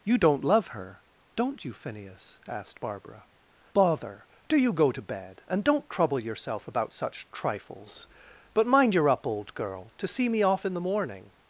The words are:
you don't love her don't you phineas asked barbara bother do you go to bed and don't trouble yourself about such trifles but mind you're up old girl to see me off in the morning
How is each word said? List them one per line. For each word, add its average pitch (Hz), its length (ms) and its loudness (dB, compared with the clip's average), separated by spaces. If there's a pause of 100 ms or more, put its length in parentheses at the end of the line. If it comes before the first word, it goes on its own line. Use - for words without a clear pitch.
you 233 140 2
don't 147 260 4
love 208 260 2
her 98 320 -12 (340)
don't 254 280 -4
you 120 100 -8
phineas 101 760 -14
asked 107 340 -10
barbara 107 460 -10 (480)
bother 156 540 2 (200)
do 311 100 2
you 254 140 4
go 151 220 4
to 127 80 -8
bed 95 480 -8
and 190 140 -2
don't - 260 2
trouble 143 300 0
yourself 110 480 -6
about 117 260 -2
such - 380 -8
trifles - 760 -8 (460)
but 220 140 4
mind 247 260 6
you're 156 160 4
up 127 160 2
old 104 300 -6
girl 95 420 -8
to 196 100 -6
see 247 220 0
me 220 140 0
off 190 240 2
in 190 80 -2
the 175 60 -4
morning 160 520 -4 (180)